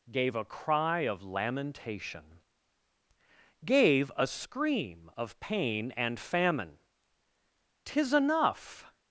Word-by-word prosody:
Gave 130 Hz, 0 st, 0 dB
a 110 Hz, -2 st, -3 dB
cry 155 Hz, +8 st, 0 dB
of 100 Hz, -, -2 dB
lamentation. 100 Hz, -, -6 dB, 1.2 s
Gave 150 Hz, -, +6 dB
a 125 Hz, -, +4 dB
scream 140 Hz, -, -4 dB
of 115 Hz, -1 st, -8 dB
pain 125 Hz, -, -2 dB
and 120 Hz, -1 st, -2 dB
famine. 150 Hz, -, 0 dB, 1.1 s
"Tis 290 Hz, -2 st, 0 dB
enough! 295 Hz, +2 st, +2 dB
135 Hz, 90 wpm, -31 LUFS, 110-180 Hz, 1.2 s, Gave